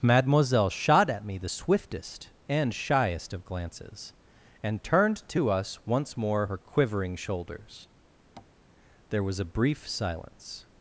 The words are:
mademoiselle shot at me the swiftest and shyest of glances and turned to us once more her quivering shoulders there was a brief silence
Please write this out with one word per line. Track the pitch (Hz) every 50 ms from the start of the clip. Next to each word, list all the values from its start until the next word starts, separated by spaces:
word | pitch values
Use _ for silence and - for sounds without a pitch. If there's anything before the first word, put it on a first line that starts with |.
| -
mademoiselle | 120 120 127 131 131 143 147 147 127 127 113 101 95
shot | - - - - 151 180 202 156
at | 117 101 107
me | 104 95
the | 92 92
swiftest | 90 - - - - 190 208 - - 113 87 - - - - - - - _ _
and | - 139 156 151 120 107
shyest | - - - 147 135 123 98 85 82 - - 101
of | 87 -
glances | - 92 90 87 82 - - - - - - - - - _ _ _ _ - - - - - -
and | 107 107 104
turned | - - 160 180 208 214 214 - -
to | - - - 151 110
us | 98 95 - - - - _
once | 107 117 135 147 - -
more | 123 110 107 104 104 104
her | 101 98
quivering | 92 _ - - 147 139 113 107 101 95 90 90
shoulders | - - - 98 90 85 - 82 - - - - - - _ _ _ _ _ _ _ _ _ _ - - _ _ _ _ _ _ _ _ _ _ _ _ _
there | - 104 98
was | 98 95 95
a | 95
brief | 85 - 113 113 143 151 - -
silence | - - - 107 90 85 80 - - - - - - - - - _ _ _